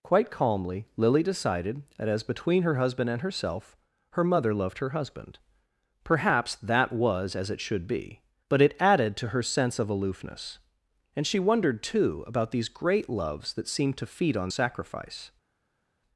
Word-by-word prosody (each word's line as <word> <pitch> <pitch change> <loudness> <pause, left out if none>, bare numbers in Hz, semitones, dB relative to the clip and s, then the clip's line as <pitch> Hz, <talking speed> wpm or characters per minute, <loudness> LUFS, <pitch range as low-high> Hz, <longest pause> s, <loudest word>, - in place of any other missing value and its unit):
Quite 190 +4 +3
calmly 95 0 -1
Lily 120 +8 +5
decided 110 - -2
that, 110 - -5
as 110 0 0
between 175 +10 +1
her 165 -2 +2
husband 130 -1 0
and 120 0 -3
herself, 190 0 -5 0.3
her 175 - +1
mother 170 -11 +3
loved 95 -2 -3
her 135 - -2
husband. 145 -2 -7 0.6
Perhaps - - +3
that 120 +3 +2
was 110 -6 0
as 95 +2 -4
it 105 - -5
should 100 -6 -4
be, - - -6 0.3
but 140 0 +5
it 145 - +7
added 175 - +5
to 120 - -4
her 125 -1 -1
sense 125 0 +1
of 115 -3 0
aloofness. 100 -2 -5 0.6
And 145 +1 -1
she 200 - +2
wondered, 185 - +2
too, 220 - 0
about 115 -1 -2
these 115 -3 -2
great 190 +5 0
loves 75 -11 -4
that - - -7
seemed 140 -1 0
to - - -6
feed 165 -5 -1
on 95 0 -3
sacrifice. 95 - -5
120 Hz, 165 wpm, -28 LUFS, 105-155 Hz, 0.6 s, it